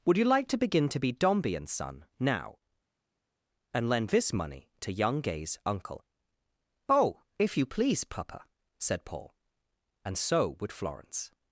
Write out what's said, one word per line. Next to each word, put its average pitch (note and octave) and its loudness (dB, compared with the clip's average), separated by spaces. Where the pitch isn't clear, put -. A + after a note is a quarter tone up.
"Would F3 4
you A3+ 4
like C4 4
to B3+ 0
begin F3 2
to C#3 -4
be B2+ 0
Dombey F3+ 2
and C#2+ -6
Son, C#2 -6
now, A#2+ -2
and A#2 0
lend A#2 2
this A#3 2
money D2+ -4
to - -6
young G#2+ 0
Gay's D#2+ -4
Uncle?" G2 -4
"Oh! C#4 2
if G#3 0
you C3+ 2
please, A#3+ 0
Papa!" - -10
said - -2
Paul: - -12
"and F#2+ -4
so G#2+ 0
would G#2 -4
Florence." - -8